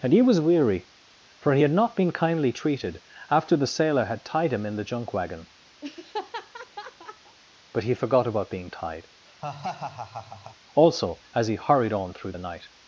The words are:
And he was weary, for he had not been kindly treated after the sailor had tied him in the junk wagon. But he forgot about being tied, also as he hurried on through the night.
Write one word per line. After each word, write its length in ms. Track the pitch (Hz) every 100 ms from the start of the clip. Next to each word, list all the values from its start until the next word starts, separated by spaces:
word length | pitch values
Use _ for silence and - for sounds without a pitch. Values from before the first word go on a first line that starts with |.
And 100 | 127
he 80 | 185
was 200 | 254 190
weary, 480 | 156 170 123 92 - _ _ _ _ _
for 160 | 147
he 100 | 139
had 100 | 147
not 260 | 165 226 -
been 140 | 180
kindly 420 | - 165 165 135
treated 480 | - 156 139 95 78 _ - -
after 280 | 147 - 160
the 100 | 131
sailor 380 | - 156 139
had 200 | 107 113
tied 280 | - 160 165
him 120 | 113
in 100 | 104
the 80 | 104
junk 300 | 101 120 117
wagon. 340 | 101 87 82 82 _ _ _ 294 - 349 427 - 453 - 466 494 - 453 _ 349 - - _ _ _ _
But 120 | 123
he 100 | 107
forgot 340 | 123 120 127 117
about 220 | 107 95
being 200 | 92 90
tied, 380 | - 82 80 - - - _ 147 143 170 156 147 127 110 117 110 110 - - _
also 460 | - 165 - 95 80 -
as 120 | 120 110
he 100 | 104
hurried 360 | - 143 110
on 200 | 104 90
through 200 | 92 98
the 140 | 92
night. 260 | 90 85 - -